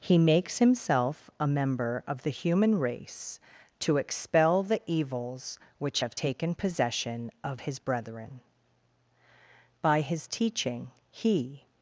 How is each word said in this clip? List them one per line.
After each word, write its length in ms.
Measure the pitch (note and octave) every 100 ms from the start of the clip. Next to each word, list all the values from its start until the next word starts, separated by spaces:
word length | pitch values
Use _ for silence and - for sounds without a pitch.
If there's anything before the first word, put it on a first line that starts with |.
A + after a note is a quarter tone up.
He 140 | - F3
makes 400 | D#3+ D#3+ - -
Himself 720 | A#3+ B3 - C3+ B2 D#3 - _
a 60 |
member 580 | D3 C#3+ C3+ B2+ A#2+ B2 -
of 160 | C#3
the 80 | D#3
human 480 | - E3+ F3+ A3 G#3
race 580 | B2+ A#2+ - - - - - - - _
to 160 | - C#3+
expel 640 | - - - E3 D#3+ F#3
the 180 | G3 A3 -
evils 720 | D#3+ C#3 B2+ A#2+ B2+ - - - _
which 240 | C#3+ -
have 180 | A#2+
taken 400 | - D3 B2+ E3
possession 800 | F3 G3 E3+ A#2+ - A#2+ A#2 A#2 _
of 200 | C#3+ C3
His 180 | - C3+
brethren. 640 | - B2 A2+ A2+ A#2 B2+ _ _ _ _ _ _ _ _ _ _ - - _ _
By 200 | E3 D3+
His 240 | C#3 E3
teaching 640 | - - A3+ A3 B2+ A#2+ B2+ _ _
He 540 | - A3+ F#3+ B2+ C#3 _ _